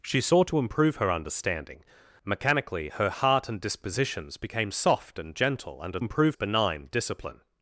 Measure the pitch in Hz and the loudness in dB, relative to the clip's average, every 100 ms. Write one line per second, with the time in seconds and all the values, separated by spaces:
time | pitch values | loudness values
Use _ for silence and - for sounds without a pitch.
0 | - 170 - 175 180 156 - - 156 - | 0 -2 6 6 6 2 0 2 2 4
1 | 98 85 76 - - 82 67 69 - - | 0 0 -2 -4 -2 -2 -6 -16 -20 -20
2 | - _ 98 101 135 147 - 90 76 - | -20 _ -4 0 2 2 0 -6 -6 -2
3 | 101 - 135 135 - 107 104 - 101 92 | -2 2 4 4 0 -6 -6 -6 -6 -2
4 | 135 - 73 - - 113 104 - 180 160 | -2 -4 -10 -12 -6 -4 -2 0 2 2
5 | - - 80 78 127 135 - 67 87 90 | -2 -10 -10 0 0 0 -6 -10 -6 -4
6 | 117 - 156 - 101 110 101 78 69 117 | -4 2 2 2 0 2 2 0 -4 -4
7 | - 98 73 - _ _ | -4 -8 -10 -14 _ _